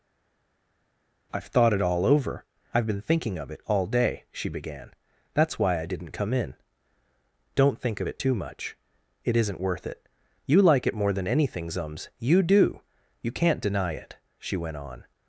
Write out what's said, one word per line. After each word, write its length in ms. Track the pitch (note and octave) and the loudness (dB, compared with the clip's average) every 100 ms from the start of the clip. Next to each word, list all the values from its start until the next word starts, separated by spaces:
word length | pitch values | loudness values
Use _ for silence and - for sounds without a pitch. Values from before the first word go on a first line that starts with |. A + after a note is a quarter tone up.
| _ _ _ _ _ _ _ _ _ _ _ _ _ | _ _ _ _ _ _ _ _ _ _ _ _ _
"I've 140 | F#2+ - | -10 -2
thought 260 | B2 A#2+ | 2 4
it 80 | G2+ | 4
all 240 | F#2 F2+ | 2 2
over; 400 | G2 D3 A#2 C2 _ _ _ | 4 4 2 -8 _ _ _
I've 140 | B2 A2 | -2 0
been 120 | G2+ | -4
thinking 380 | - E3 - F2+ | 0 0 0 -6
of 140 | C#2 | -8
it 80 | D2+ - | -10 0
all 180 | G2+ F#2 | 0 2
day," 380 | B2 A2+ C2 _ | 0 0 -2 _
she 160 | - F#2 | -8 -6
began. 420 | D#2 D#2 C#2+ A#1+ _ _ _ _ | -6 -8 -12 -16 _ _ _ _
"That's 280 | - D#3+ - | 0 0 2
why 180 | G2 F2 | 2 2
I 80 | E2+ | -2
didn't 240 | F2 E2+ | -8 -8
come 220 | - G#2 | -6 -2
in." 240 | B2+ D2 - _ _ _ _ _ _ _ _ _ | -2 -4 -10 _ _ _ _ _ _ _ _ _
"Don't 260 | - C#3 A2 | 2 2 2
think 200 | A#2+ G#2 | -4 -2
of 100 | F2 | -4
it 140 | - | -2
too 160 | C3+ | -2
much; 420 | A#2 C#2+ - - - _ _ _ _ | 0 -4 -8 -14 -14 _ _ _ _
it 100 | - | 0
isn't 280 | A#2 G#2 F#2 | 0 0 -2
worth 240 | F#2+ F2 - | -2 -2 -6
it." 200 | - _ _ _ _ | -12 _ _ _ _
"You 160 | - E3 | 2 4
like 260 | F#3 C3+ B2 | 6 4 0
it 60 | |
more 220 | G#2+ G2+ | 0 0
than 120 | F#2+ F#2 | 0 0
anything 420 | C3 C#3+ F2+ E2 | 0 0 -2 -6
zums. 400 | F#2 D#2 D#2 - _ | -6 -6 -8 -14 _
You 240 | A#2 F3+ | 2 2
do 400 | F3 G3+ D#3 - _ _ _ _ | 6 4 4 0 _ _ _ _
you 100 | A#2 | -8
can't 300 | - E3+ - | 0 0 0
deny 300 | G#2 G2+ F2+ | -2 0 -2
it," 260 | C#2+ - - _ _ | -4 -10 -20 _ _
she 200 | - F#2 | -6 -4
went 180 | E2 D2 | -4 -6
on. 300 | C#2 B1+ - _ | -10 -12 -18 _